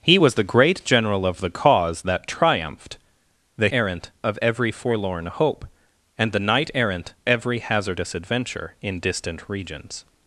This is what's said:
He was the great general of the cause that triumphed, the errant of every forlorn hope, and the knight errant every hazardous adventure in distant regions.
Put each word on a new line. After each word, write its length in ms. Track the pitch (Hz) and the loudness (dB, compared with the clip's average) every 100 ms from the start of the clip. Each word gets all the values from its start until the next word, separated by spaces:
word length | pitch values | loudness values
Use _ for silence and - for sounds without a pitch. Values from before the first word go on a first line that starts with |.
He 160 | - | 6
was 200 | 190 147 | 6 6
the 100 | - | 4
great 400 | 98 117 147 190 | 2 4 4 2
general 420 | - 123 110 101 92 | 2 2 4 0 0
of 140 | 87 | -2
the 100 | 92 | -6
cause 520 | - 147 113 85 82 | 2 4 6 2 -2
that 260 | 92 90 - | -2 -2 -4
triumphed, 680 | - 165 117 80 - - - _ _ _ _ _ - | 0 2 2 -4 -12 -18 -20 _ _ _ _ _ 0
the 120 | 104 | 0
errant 380 | 127 101 87 - _ | 2 -2 -4 -10 _
of 120 | 110 101 | -4 0
every 320 | 117 113 117 | -2 0 -4
forlorn 540 | - 127 113 98 87 85 | -2 -2 -2 -2 -4 -8
hope, 380 | - 156 - - _ _ _ _ - | -2 -2 -2 -14 _ _ _ _ -4
and 140 | 110 | -2
the 60 | 101 | 0
knight 300 | 101 120 139 | 0 0 0
errant 380 | 135 113 90 - _ - | -2 -2 -4 -8 _ -2
every 320 | 120 123 120 | 0 0 -4
hazardous 540 | - 107 98 90 87 | -2 -2 -2 -4 -6
adventure 600 | 87 87 120 123 - - _ | -6 -4 -4 -4 -8 -12 _
in 180 | 104 92 | -8 -4
distant 500 | 95 - 95 82 - | -4 -4 -8 -10 -8
regions. 560 | 101 85 76 - - _ _ | -8 -8 -12 -14 -16 _ _